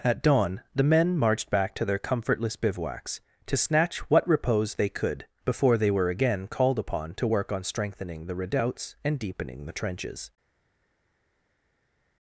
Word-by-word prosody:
At 120 +2 +1
dawn 130 - +3
the 135 - +2
men 160 +5 +5
marched 110 -7 +1
back 95 -1 +1
to - - -2
their 100 0 0
comfortless 115 -1 -1
bivouacs - - -3 0.3
to - - 0
snatch 160 +3 +2
what - - +6
repose 120 -10 +2
they 100 - 0
could - - -3 0.2
before 120 -4 +4
they 105 -1 +3
were 95 -3 +2
again 100 -1 0
called 130 -1 +2
upon 80 -4 -5
to 120 - -1
work 110 -3 0
on 95 -1 -3
strengthening 95 -6 -5
the 90 - -5
redoubts 95 +7 -2
and 150 0 +1
deepening 75 - -8
the 85 - -9
trenches. 90 -1 -6
110 Hz, 155 wpm, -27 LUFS, 95-130 Hz, 0.3 s, what